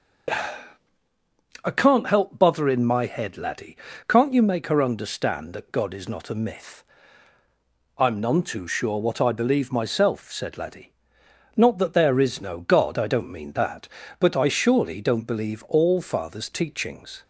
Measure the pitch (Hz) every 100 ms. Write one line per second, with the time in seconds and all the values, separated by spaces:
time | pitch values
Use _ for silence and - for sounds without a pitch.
0 | _ _ - - - - - _ _ _
1 | _ _ _ _ _ - 180 - 277 262
2 | - 208 190 - 180 151 147 127 120 123
3 | 120 - 104 87 87 - - - - -
4 | - 233 285 254 214 180 - 151 131 110
5 | 107 - 123 78 80 104 - 131 101 98
6 | 95 92 - 107 110 - - - _ _
7 | _ _ _ _ _ _ _ _ _ -
8 | 131 104 113 156 160 107 87 - 110 104
9 | 110 - 123 110 120 143 127 123 113 -
10 | 202 110 - - 87 - 80 - - _
11 | _ _ _ _ _ - 240 185 180 170
12 | 156 127 135 - 98 87 90 170 78 -
13 | 110 123 78 85 73 73 104 - - -
14 | - - 175 139 147 - - 254 135 85
15 | 107 117 113 113 107 107 - 156 170 180
16 | - 101 80 104 - - 165 - - 71
17 | - -